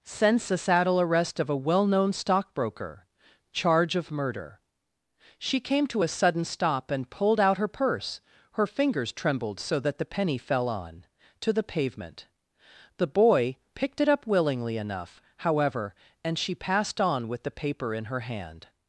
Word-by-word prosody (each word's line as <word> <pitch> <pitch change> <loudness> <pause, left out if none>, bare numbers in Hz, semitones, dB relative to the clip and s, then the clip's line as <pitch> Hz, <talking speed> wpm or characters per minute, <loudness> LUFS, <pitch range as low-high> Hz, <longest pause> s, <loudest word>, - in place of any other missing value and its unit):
Sense 220 +2 +2
a 185 - +2
saddle 180 +1 +4
ARREST 170 -1 +2
OF - - 0
A 145 - 0
WELL 165 +9 +3
KNOWN 195 0 +3
STOCKBROKER. 185 - -2 0.5
CHARGE 170 +1 +3
OF 175 -3 -2
MURDER. 140 -5 -5 0.8
She 265 - 0
came 275 +4 +1
to 235 -6 -2
a 165 - +3
sudden 170 -1 +2
stop 150 -8 -1
and 130 -3 -3
pulled 210 +2 +2
out 195 -2 +5
her 210 +1 0
purse. 265 +6 -2 0.3
Her 210 -2 +2
fingers 210 - 0
trembled 125 - -2
so 155 - -1
that 145 -1 -2
the 160 - -3
penny 175 -9 -1
fell 125 0 -1
on 90 -5 -8 0.4
to 220 - +2
the 220 0 0
pavement. 130 - -5 0.7
The - - 0
boy 140 - +5 0.2
picked 275 +2 -4
it 295 - +3
up 290 -4 +4
willingly 140 - +1
enough, 100 -5 -8 0.2
however, 140 -10 0 0.3
and 165 0 -2
she 185 - -1
passed 200 +2 0
on 130 -11 +1
with 120 +1 -7
the 145 - -4
paper 140 -6 -4
in 110 0 -5
her 130 +1 -5
hand. 95 -10 -10
165 Hz, 170 wpm, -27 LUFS, 125-195 Hz, 0.8 s, out